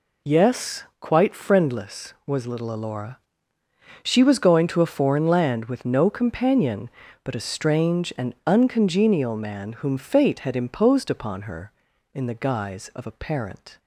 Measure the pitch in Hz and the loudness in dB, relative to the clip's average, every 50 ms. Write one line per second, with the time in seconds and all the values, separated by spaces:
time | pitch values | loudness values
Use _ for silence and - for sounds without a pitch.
0 | _ _ _ _ _ 147 147 160 190 240 247 - - - - - - _ _ _ | _ _ _ _ _ 2 4 6 6 4 2 0 -8 -10 -10 -12 -14 _ _ _
1 | - - 160 160 196 208 - - - - 202 190 170 139 120 110 101 104 - - | -4 2 4 4 4 2 0 -10 0 2 4 4 4 2 -2 -4 -8 -10 -14 -16
2 | - - - _ _ - 139 135 117 123 123 117 117 113 113 110 110 110 107 104 | -16 -18 -20 _ _ -4 -4 -4 -4 -6 -8 -6 -6 -6 -6 -6 -6 -6 -6 -8
3 | 104 110 131 _ _ _ _ _ _ _ _ _ _ _ _ _ _ - - - | -10 -10 -14 _ _ _ _ _ _ _ _ _ _ _ _ _ _ -20 -20 -12
4 | _ - - 240 262 277 277 - - 185 170 160 165 170 - 170 170 - - - | _ 0 4 6 6 6 4 6 6 4 6 6 4 2 2 0 0 0 0 0
5 | 139 139 139 147 156 165 175 180 170 139 123 113 113 113 123 - - 123 123 135 | 0 2 2 2 2 2 2 2 2 2 0 -2 -4 -8 -10 -6 -4 0 2 4
6 | 160 208 - - 247 240 - - 240 262 269 262 175 123 104 98 - 120 _ - | 2 2 2 0 -2 -2 -2 -2 0 2 2 2 2 0 -2 -4 -8 -14 _ -20
7 | - - - _ _ - 123 117 - - - - - 156 151 156 165 170 170 175 | -20 -20 -20 _ _ -8 -8 -8 -8 -8 -8 -2 0 0 2 2 2 0 0 -2
8 | 175 - - - 127 123 - _ _ 156 185 233 254 247 - 233 214 190 160 190 | -4 -6 -6 -6 -6 -6 -8 _ _ 2 4 4 2 2 2 0 0 2 2 2
9 | 214 220 202 156 131 120 110 107 107 104 104 101 98 104 113 - - 139 135 131 | 2 4 2 2 0 -2 -4 -6 -8 -8 -8 -8 -10 -10 -10 -6 -4 -4 -4 -4
10 | - - - 277 294 196 131 - - 139 117 123 123 123 - - 208 247 277 269 | -4 0 2 2 2 2 0 -2 -6 -4 -4 -4 -6 -6 -2 0 2 2 2 2
11 | - - 139 - - 110 95 95 101 107 87 80 90 - _ _ _ _ _ _ | 0 -4 -6 -6 -6 -8 -8 -8 -10 -10 -10 -12 -12 -14 _ _ _ _ _ _
12 | _ _ _ 139 131 120 117 110 - 135 127 110 101 98 95 95 - - _ - | _ _ _ -6 -6 -6 -6 -4 -4 -2 -2 -2 -4 -6 -8 -12 -14 -14 _ -12
13 | - 113 - _ - - 156 139 113 95 92 - _ - - _ _ | -12 -12 -14 _ -8 -6 -4 -4 -4 -6 -10 -14 _ -20 -20 _ _